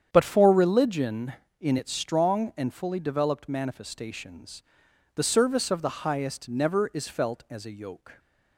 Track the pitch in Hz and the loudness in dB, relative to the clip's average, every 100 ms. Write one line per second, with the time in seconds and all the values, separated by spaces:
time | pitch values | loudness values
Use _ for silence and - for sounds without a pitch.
0 | _ 180 - 208 196 190 180 214 269 170 | _ 4 6 6 8 8 4 4 2 0
1 | 123 110 123 - _ _ 156 131 - - | -4 -4 -8 -12 _ _ 0 0 -2 -10
2 | - 160 170 202 220 - 127 - 180 185 | -2 2 2 0 -4 -4 -6 -4 -6 -4
3 | 147 139 147 139 - 139 135 - 104 - | -4 0 0 -2 -4 -4 -4 -8 -16 -12
4 | 113 107 98 85 - - _ _ _ _ | -12 -12 -14 -18 -18 -20 _ _ _ _
5 | _ - - 226 254 262 - 175 151 - | _ -4 2 4 4 0 -2 -2 -4 -4
6 | 156 139 135 - - 120 151 196 208 156 | -4 -2 -4 -8 -8 -2 0 0 -2 -6
7 | - - 120 120 _ 117 110 104 101 92 | -8 -4 -4 -6 _ -14 -14 -12 -12 -14
8 | - - _ _ _ | -20 -20 _ _ _